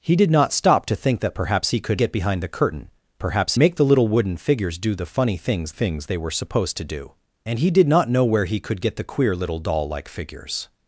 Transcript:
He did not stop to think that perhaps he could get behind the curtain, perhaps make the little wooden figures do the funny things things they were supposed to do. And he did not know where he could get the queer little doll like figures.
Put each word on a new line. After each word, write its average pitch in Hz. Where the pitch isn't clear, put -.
He 170
did 175
not 147
stop -
to 110
think 123
that 104
perhaps 95
he 120
could 101
get 113
behind 95
the 90
curtain, 78
perhaps 98
make 165
the 147
little 135
wooden 104
figures 95
do 104
the 87
funny 117
things 85
things 80
they 92
were 80
supposed -
to 85
do. 73
And 117
he 175
did 170
not 147
know 127
where 110
he 98
could 98
get 110
the 98
queer 110
little 82
doll 80
like 73
figures. -